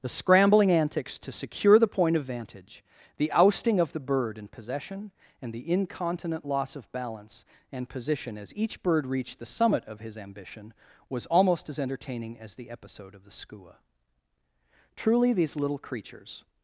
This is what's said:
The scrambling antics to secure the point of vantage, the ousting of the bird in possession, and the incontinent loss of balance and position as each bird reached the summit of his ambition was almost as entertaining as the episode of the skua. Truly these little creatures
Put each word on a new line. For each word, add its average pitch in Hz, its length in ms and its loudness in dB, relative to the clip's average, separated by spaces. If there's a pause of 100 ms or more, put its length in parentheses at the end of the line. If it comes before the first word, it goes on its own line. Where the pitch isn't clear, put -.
The 131 80 -6
scrambling 196 600 6
antics 156 480 0
to - 120 -10
secure 202 460 6
the 226 100 6
point 165 280 2
of 147 100 0
vantage, 117 580 -10 (340)
the 151 140 0
ousting 196 480 6
of 160 140 0
the 156 60 -4
bird 127 400 0
in 104 80 -10
possession, 147 640 -8 (300)
and 175 120 -8
the 117 160 -8
incontinent 170 760 -2
loss 139 280 -2
of 131 200 -14
balance 113 500 -8 (260)
and 127 200 -6
position 123 480 -4
as 101 180 -14
each 214 260 -4
bird 160 240 2
reached 131 340 -4
the - 60 -12
summit 175 400 0
of 107 140 -12
his 110 180 -10
ambition 101 560 -14 (360)
was 123 160 -6
almost 180 420 4
as 151 120 -6
entertaining 123 600 -6
as 107 160 -14
the 117 140 -14
episode 98 440 -14
of 98 120 -20
the 101 60 -20
skua. - 460 -16 (1160)
Truly 240 380 2
these 165 240 0
little 143 220 -2
creatures - 640 -12 (200)